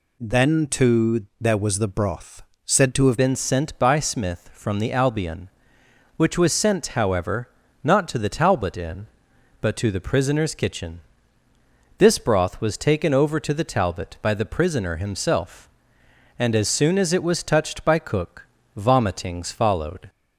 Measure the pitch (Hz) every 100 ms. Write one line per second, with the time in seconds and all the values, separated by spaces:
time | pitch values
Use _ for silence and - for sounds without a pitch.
0 | _ _ 113 123 135 160 147 - 127 117
1 | 113 113 101 _ 113 107 107 98 107 104
2 | 101 85 - - - _ - - 131 123
3 | 135 120 131 131 - 131 156 - 123 151
4 | - 131 92 87 - - - 101 107 127
5 | 131 113 87 82 90 _ _ _ _ _
6 | _ - 160 - 175 - 214 190 - 135
7 | 101 90 87 104 123 _ _ _ 135 202
8 | 170 135 104 - 175 170 107 - 82 87
9 | 107 _ _ _ _ _ 110 - 117 95
10 | - 139 135 147 156 - - - 85 85
11 | _ _ _ _ _ _ _ _ _ _
12 | 208 - - 101 92 - 110 - - 151
13 | 170 135 151 156 - 151 160 - 90 87
14 | 82 - 110 104 107 - 175 139 92 80
15 | 101 98 - 127 90 - - _ _ _
16 | _ _ _ - 120 110 101 - 151 190
17 | 180 175 165 170 - 156 - - - 160
18 | - 101 85 - - _ _ - 104 131
19 | 107 - 92 87 82 - 110 90 76 92
20 | 101 _ _